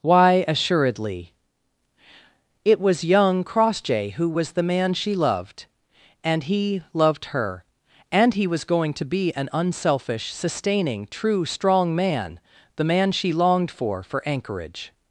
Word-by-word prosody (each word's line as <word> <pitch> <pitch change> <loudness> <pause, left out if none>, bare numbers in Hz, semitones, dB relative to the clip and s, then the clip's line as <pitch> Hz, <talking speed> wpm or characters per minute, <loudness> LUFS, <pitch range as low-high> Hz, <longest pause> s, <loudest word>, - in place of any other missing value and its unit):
Why, 180 +2 +7
assuredly 110 - 0 1.3
it 215 -1 +5
was 185 -3 +1
young 185 +1 +4
Crossjay 205 - 0
who 170 +11 -2
was 165 -2 -2
the 175 0 -1
man 185 +1 0
she 205 +3 -2
loved. 105 - -2 0.6
And 160 -1 0
he 200 +2 -2
loved 155 -2 +2
her. 95 -9 -5 0.5
And 225 +6 +5
he 205 0 0
was 170 -5 -3
going 165 -3 0
to - - -6
be 180 +3 -2
an 135 0 -5
unselfish, 150 - -2
sustaining, 170 - -2
true, 205 - -1
strong 185 0 +1
man, 130 - -2 0.4
the 155 - -2
man 185 +4 +2
she 180 -2 0
longed 180 +1 +2
for, 100 -6 -5
for 135 +8 -5
anchorage. 105 - -7
170 Hz, 140 wpm, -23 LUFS, 135-185 Hz, 1.3 s, Why